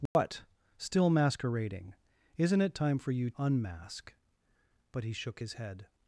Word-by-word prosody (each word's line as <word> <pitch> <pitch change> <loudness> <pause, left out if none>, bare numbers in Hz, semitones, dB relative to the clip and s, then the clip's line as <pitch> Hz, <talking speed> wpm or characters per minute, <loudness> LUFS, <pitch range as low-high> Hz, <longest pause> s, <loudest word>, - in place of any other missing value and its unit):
"What, - - +1 0.4
still 180 -3 +4
masquerading? 115 - +1 0.4
Isn't 185 +4 +4
it 195 -4 +2
time 150 -2 +1
for 135 0 -4
you 125 -1 -1
unmask?" 120 - -3 0.8
But 125 - -5
he 110 0 -5
shook 120 +1 -7
his 115 -3 -7
head. 105 -4 -11
125 Hz, 140 wpm, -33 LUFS, 110-145 Hz, 0.8 s, still